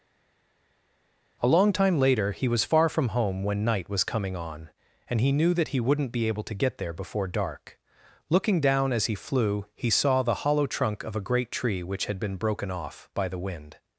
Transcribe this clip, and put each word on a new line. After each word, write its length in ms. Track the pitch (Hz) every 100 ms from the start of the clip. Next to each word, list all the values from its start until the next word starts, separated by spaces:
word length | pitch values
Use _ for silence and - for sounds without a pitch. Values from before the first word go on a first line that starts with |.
| _ _ _ _ _ _ _ _ _ _ _ _ _ _
"A 60 | 123
long 240 | 165 208
time 300 | 190 196 165
later 320 | 135 120 101
he 160 | 95 131
was 160 | 120
far 240 | - 156 160
from 200 | - 127
home 340 | 113 104 92
when 200 | 98 101
night 240 | 110 107 87
was 160 | 101
coming 320 | - 110 98
on, 360 | 92 82 78 80 _ _ _ -
and 140 | 117
he 100 | 131
knew 220 | 143 170
that 160 | 170 165
he 100 | 131
wouldn't 320 | 117 143 135
be 160 | 120 110
able 160 | 107
to 100 | 104
get 260 | 98 131 -
there 120 | 87
before 360 | 82 92 107 95
dark. 520 | 104 90 71 - - _ _ - _ _
Looking 300 | 175 - 185
down 320 | 135 135 135
as 140 | 120
he 100 | -
flew, 500 | 107 - 131 107 104 101
he 160 | _ 117
saw 320 | - 143 131
the 220 | 120 101
hollow 240 | 147 147 143
trunk 360 | - 117 104
of 100 | 78
a 60 | 104
great 280 | 98 123 123
tree 320 | - 120 95
which 260 | 87 98 -
had 120 | 92
been 160 | 101
broken 340 | 95 110 107 98
off 400 | 90 78 - -
by 160 | - 95
the 100 | 90
wind. 400 | 95 82 73 - _